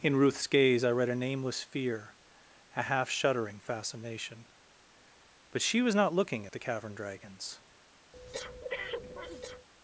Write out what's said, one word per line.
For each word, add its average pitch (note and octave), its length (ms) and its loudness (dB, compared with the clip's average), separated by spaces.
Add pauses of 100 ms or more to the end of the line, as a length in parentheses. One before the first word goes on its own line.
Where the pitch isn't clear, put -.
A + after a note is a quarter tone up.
In C#3+ 140 4
Ruth's C3+ 320 4
gaze C3 360 6
I B2 60 4
read B2 200 2
a B2 60 0
nameless C3 460 -2
fear, A#2 540 -4 (600)
a B2 60 0
half C3 260 0
shuddering A2+ 520 0
fascination. A2+ 880 -8 (1040)
But A#2 100 0
she A#3 220 2
was A#3+ 100 4
not G3 200 4
looking C#3+ 340 0
at G2 100 -14
the A2 60 -8
cavern A2 340 -4
dragons. G2 680 -10 (2250)